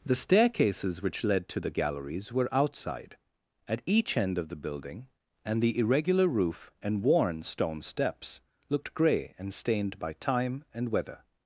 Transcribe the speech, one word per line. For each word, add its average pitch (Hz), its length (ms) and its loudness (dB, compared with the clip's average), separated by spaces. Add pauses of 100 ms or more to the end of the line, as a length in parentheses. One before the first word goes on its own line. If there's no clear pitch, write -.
The 127 120 2
staircases 120 840 2
which 95 220 -2
led 98 260 2
to - 100 -4
the 85 100 -2
galleries 76 640 -4
were 123 180 2
outside, 127 680 -2 (500)
at 107 180 -4
each 214 320 2
end 95 200 2
of 82 120 -4
the 82 60 -6
building, 73 520 -8 (380)
and 113 160 0
the 117 160 2
irregular 156 500 4
roof 98 440 0 (100)
and 104 220 -2
worn 110 400 2
stone 80 380 -2
steps - 600 -4 (280)
looked - 240 -2
grey 117 440 2
and 98 160 -6
stained 104 460 -2
by 80 140 -4
time 127 500 -2 (100)
and 120 160 -4
weather. 95 340 -2 (220)